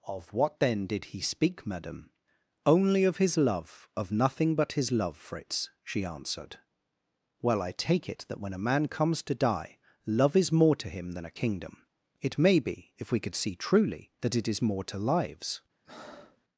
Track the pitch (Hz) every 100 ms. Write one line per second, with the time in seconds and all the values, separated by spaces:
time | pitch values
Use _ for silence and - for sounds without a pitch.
0 | - 95 - 104 151 _ 135 104 95 104
1 | - 98 - - 165 180 104 90 82 76
2 | 76 _ _ _ _ _ - 170 196 196
3 | 190 170 190 160 131 92 - - - -
4 | 92 107 131 - 160 156 151 - 127 120
5 | 92 76 - 82 - - - _ - 110
6 | 92 76 71 - 69 - _ _ _ _
7 | _ _ _ _ 120 110 90 - - 170
8 | - 95 - 107 101 92 110 139 151 -
9 | 156 160 - 131 127 92 80 _ _ _
10 | - 110 143 190 175 160 160 143 90 90
11 | 87 87 82 - 120 95 80 - _ _
12 | _ _ 135 - 175 180 110 - - _
13 | - 113 101 - 110 90 - - 180 76
14 | - _ 123 120 110 104 113 95 92 98
15 | 110 170 95 76 - - _ _ _ -
16 | - - - _ _